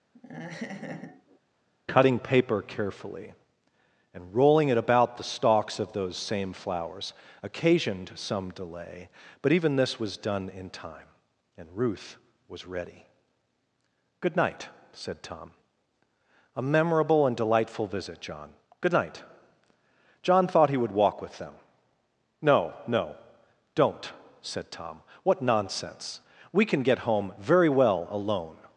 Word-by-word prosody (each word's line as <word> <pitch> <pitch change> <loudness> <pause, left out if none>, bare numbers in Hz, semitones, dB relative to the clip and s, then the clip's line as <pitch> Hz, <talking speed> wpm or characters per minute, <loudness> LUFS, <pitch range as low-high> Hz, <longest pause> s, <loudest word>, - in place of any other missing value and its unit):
Cutting 130 -3 +5
paper 125 -5 +2
carefully, 110 -6 -9 0.8
and 90 0 -17
rolling 145 +5 +6
it 120 -3 +3
about 120 +1 +3
the - - -11
stalks 110 -3 +1
of 105 - -5
those 95 -4 -5
same 100 -4 -5
flowers, 85 -2 -7 0.3
occasioned 125 - 0
some 95 -1 -6
delay; 90 -1 -14 0.3
but 140 +3 +3
even 160 -5 +2
this 130 0 +1
was 100 -6 -6
done 100 -3 -5
in 95 0 -14
time, - - -15 0.5
and 85 - -18
Ruth 110 -1 -5 0.3
was 90 0 -15
ready. 90 -1 -11 1.1
'Good - - -2
night!' - - -1 0.2
said - - -11
Tom. - - -14 1.0
'A 120 - -4
memorable 155 +1 +3
and 125 - +1
delightful 115 -1 0
visit, 100 -2 -9
John! 75 0 -13 0.3
Good - - +1
night!' - - -1 1.0
John 185 +1 +5
thought 165 -5 +5
he 135 -3 -1
would 115 - -2
walk 100 -2 +2
with - - -13
them. - - -13 0.9
'No, - - +4
no. - - -2 0.6
Don't!' - - +1 0.3
said - - -8
Tom. 80 -2 -13 0.2
'What 190 -2 +2
nonsense! 110 -6 -2 0.3
We 210 +5 +4
can 140 - 0
get 125 -2 +1
home 100 -3 -1
very 165 - +5
well 130 -11 +3
alone. 100 -6 -5
110 Hz, 125 wpm, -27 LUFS, 95-135 Hz, 1.1 s, rolling